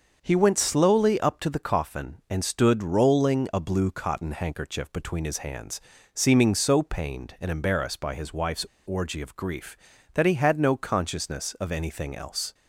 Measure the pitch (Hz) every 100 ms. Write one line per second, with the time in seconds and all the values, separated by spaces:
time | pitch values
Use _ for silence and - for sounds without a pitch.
0 | _ _ - 180 202 190 - 147 175 220
1 | 214 214 147 - 160 139 - 87 76 71
2 | 65 73 _ 95 - - 120 117 92 95
3 | 131 139 139 135 131 95 82 95 95 -
4 | 90 73 80 76 85 - 69 - 67 90
5 | - 85 78 71 73 64 - - - -
6 | _ - 135 127 117 101 - 139 156 -
7 | 76 64 62 - 90 80 92 90 65 -
8 | 76 67 76 78 82 82 - _ - 95
9 | 87 80 71 - 95 73 - - - _
10 | _ - 170 156 147 156 143 135 - 104
11 | 85 82 - 69 - - 90 82 80 -
12 | 71 67 - - - _